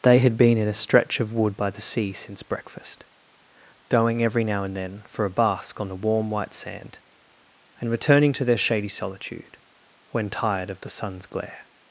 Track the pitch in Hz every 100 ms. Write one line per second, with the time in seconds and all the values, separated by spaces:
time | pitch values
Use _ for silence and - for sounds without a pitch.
0 | 127 123 123 117 120 113 107 104 - 123
1 | - - 107 113 107 101 101 98 - -
2 | 101 95 - 101 - - - - - -
3 | - _ _ _ _ _ - _ _ 120
4 | 113 117 117 117 110 101 98 95 92 101
5 | - - 101 92 113 95 - - 101 92
6 | 107 110 110 107 - - 101 95 - -
7 | _ _ _ _ _ _ _ _ 120 113
8 | - 143 147 131 123 117 - 113 104 -
9 | 98 95 - 120 - - _ _ _ _
10 | _ 117 104 - 110 95 92 95 - -
11 | 104 92 - - - - - _ _